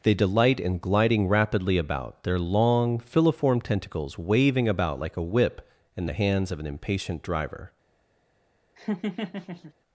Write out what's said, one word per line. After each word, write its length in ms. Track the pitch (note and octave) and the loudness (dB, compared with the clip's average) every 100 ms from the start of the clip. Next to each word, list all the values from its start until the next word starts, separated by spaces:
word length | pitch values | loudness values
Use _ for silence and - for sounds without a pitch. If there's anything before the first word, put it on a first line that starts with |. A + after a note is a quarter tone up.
They 100 | A2+ | 2
delight 460 | G2+ G2 G#2+ B2 C3+ | 2 2 4 2 2
in 200 | F#2 F2+ | -2 -2
gliding 480 | F#2 G2+ A2+ A2 F#2 | 0 2 4 4 4
rapidly 500 | G#2 G#2+ G#2 F#2 F2+ | 2 2 0 2 0
about, 460 | D2+ C#2 A#1 - | 0 -6 -6 -8
their 160 | F#2 F2+ | -2 -2
long, 600 | F2 G2+ A#2 A#2+ A#2+ A#2 | 2 2 4 2 0 -2
filiform 600 | - D#3+ E3 D3+ C#3 B2 | 0 2 2 2 0 0
tentacles 560 | - G2+ - E2 C#2+ - | 0 -4 -2 -8 -8 -8
waving 500 | E2+ A2+ C#3 C3 A2+ | 0 4 4 2 0
about 320 | F#2 E2+ C2+ | 0 -2 -2
like 160 | D#2 | -6
a 60 | - | -6
whip 460 | E2+ A#2 A2 - - _ _ | -2 2 0 -2 -20 _ _
in 120 | - E2+ | -6 -6
the 80 | |
hands 400 | D#2 G2+ G2 F#2+ | -2 0 0 -2
of 80 | D#2+ | -6
an 80 | D2+ | -8
impatient 560 | D2 - G2 - D#2+ | -8 -6 -6 -4 -8
driver. 480 | - D#2+ D2 - - _ _ _ _ _ _ _ _ _ _ _ - G3+ G#3+ - G3+ G3+ - F3 D#3 _ _ | -4 -4 -4 -10 -18 _ _ _ _ _ _ _ _ _ _ _ -8 -6 -6 -8 -10 -10 -14 -16 -18 _ _